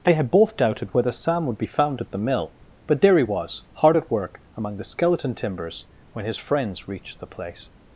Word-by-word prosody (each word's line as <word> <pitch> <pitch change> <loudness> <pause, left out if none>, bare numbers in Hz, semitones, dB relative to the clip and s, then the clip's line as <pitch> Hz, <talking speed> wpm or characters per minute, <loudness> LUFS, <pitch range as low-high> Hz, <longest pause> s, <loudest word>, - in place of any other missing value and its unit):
They 175 - +6
had 155 -7 -1
both 220 +2 +5
doubted 110 - 0
whether 125 0 +2
Sam 165 +7 -1
would 120 -5 -3
be - - -4
found 145 -4 0
at - - -9
the - - -6
mill; 125 +6 -2 0.3
but 150 -2 +2
there 195 -2 +8
he 150 - +5
was, 105 -4 -3
hard 155 +1 +6
at 160 - 0
work - - -3
among 105 -3 -6
the 105 - -8
skeleton 170 -7 0
timbers, 90 -7 -7 0.3
when - - -8
his 115 - -3
friends 125 -11 -3
reached 95 -2 -10
the - - -13
place. - - -12
130 Hz, 220 wpm, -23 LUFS, 110-165 Hz, 0.3 s, there